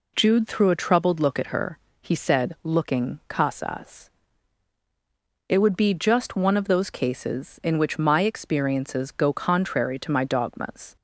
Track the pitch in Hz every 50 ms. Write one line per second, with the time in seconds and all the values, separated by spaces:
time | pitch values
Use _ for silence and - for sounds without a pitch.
0 | _ _ _ - - 220 226 233 220 - - - 208 185 175 - - - 185 170
1 | 170 180 175 156 151 139 - - - - - - - - - _ _ _ _ _
2 | _ - 170 - - - 151 131 123 - - _ _ 165 160 165 156 - 135 127
3 | 123 135 143 - _ _ - - 156 135 - - - - - - - - - -
4 | - _ _ _ _ _ _ _ _ _ _ _ _ _ _ _ _ _ _ _
5 | _ _ _ _ _ _ _ _ _ _ - 190 208 214 185 - 214 208 190 160
6 | - 214 226 247 - - - 196 180 190 202 208 196 196 185 180 202 - - -
7 | - 123 127 - - 117 113 127 - - - - - 170 160 156 156 147 - -
8 | 156 151 147 165 196 220 - - - _ 160 143 139 135 135 135 135 - - 127
9 | 131 131 - - 147 143 143 - - - 175 180 185 - - 131 120 131 131 135
10 | - - 147 131 131 127 135 123 120 - - - - - - - - - - _